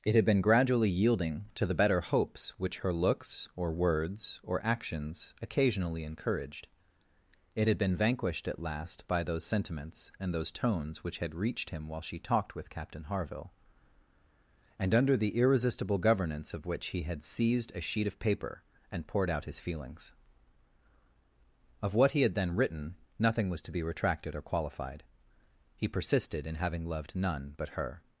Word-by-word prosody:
It 110 +2 +2
had 110 - +7
been 105 -3 +5
gradually 115 +1 +6
yielding 95 -4 +2
to - - 0
the - - -1
better - - +5
hopes - - -1
which 95 -1 -3
her 95 - 0
looks, 85 +2 0
or 90 -2 -2
words, 85 +4 0
or - - -3
actions 85 -9 -2
occasionally 95 - +1
encouraged; 75 -2 -5 0.9
it 110 0 +2
had 110 - +4
been 95 -3 +2
vanquished 105 -4 0
at - - -4
last 80 0 -6
by 90 -1 +1
those 85 -1 -1
sentiments 85 -6 -2
and 95 -2 -3
those 80 -1 -2
tones 80 -10 -2
which 85 0 -5
had 80 -2 -4
reached 110 +8 -1
him 80 -3 -8
while 80 0 -7
she 85 0 -6
talked - - 0
with - - -10
Captain 75 - -10
Harville; 85 0 -6 1.3
and 95 +3 +2
under 135 +3 +6
the 110 -2 0
irresistible 125 -5 +4
governance 85 -7 +2
of - - -9
which - - -3
he 90 - -3
had 85 -4 -6
seized 115 +8 +5
a - - -5
sheet 105 -2 0
of 100 - -5
paper, 105 -3 -2 0.3
and 80 - -5
poured 95 +2 0
out 75 -3 -2
his - - -3
feelings. 75 -7 -8 1.6
Of 100 - -3
what 135 +5 +6
he 145 -3 +4
had - - +3
then 90 -4 -1
written, 80 0 -1 0.2
nothing 115 -2 +3
was 85 -2 -3
to - - -12
be 90 -2 -2
retracted 80 0 -1
or - - -6
qualified. - - -5 0.7
He - - -1
persisted 75 - +3
in 80 - -5
having 85 0 -3
loved 80 -1 -6
none 80 -7 -2
but - - -8
her. - - -5
90 Hz, 170 wpm, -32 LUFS, 80-110 Hz, 1.6 s, had